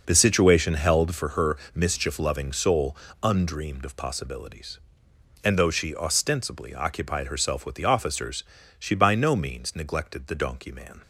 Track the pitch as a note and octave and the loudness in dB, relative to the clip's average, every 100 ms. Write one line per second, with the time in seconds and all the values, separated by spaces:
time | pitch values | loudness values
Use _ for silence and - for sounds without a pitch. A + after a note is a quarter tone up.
0 | - F2 A#2+ G2+ F2+ E2+ F#2+ D2+ E2+ D#2+ | 4 4 6 8 8 8 4 0 4 4
1 | E2 E2+ D2 - D#2 D2+ - D2+ E2+ - | 2 -2 -4 -2 -2 -2 -8 -2 -2 0
2 | - - D2+ D2 C#2 - G2 E2 C2+ - | -4 -2 -2 -2 -4 -2 2 2 0 -6
3 | - - A2 F#2+ E2+ D#2 D#2 C2 C2+ - | -20 -2 0 2 0 -2 -8 -8 -10 -8
4 | B1+ - B1+ B1+ - - - - - _ | -8 -6 -8 -10 -12 -16 -14 -16 -18 _
5 | _ _ _ - G#2 F#2 E2+ - D#2+ D2 | _ _ _ -2 0 4 4 2 -4 -4
6 | D#2+ - - D3 - - B1 B1+ D#2 - | 0 0 0 -2 -4 -10 -12 -6 -6 -6
7 | C#2+ D2 C#2 C#2+ - C2+ - C2+ F#2+ B2 | -6 -6 -4 -4 -2 -4 -6 -4 0 0
8 | - - A#1 - - - - _ - G2 | 0 -6 -8 -10 -14 -20 -20 _ -4 4
9 | G2+ G#2+ D3 B2 C#2 A#1+ - E2 D2+ D#2+ | 4 6 2 0 -2 -8 -10 -8 -4 -4
10 | - - C2+ D2+ C#2 B1+ - B1+ - - | -4 -12 -8 -4 -4 -4 -14 -14 -18 -20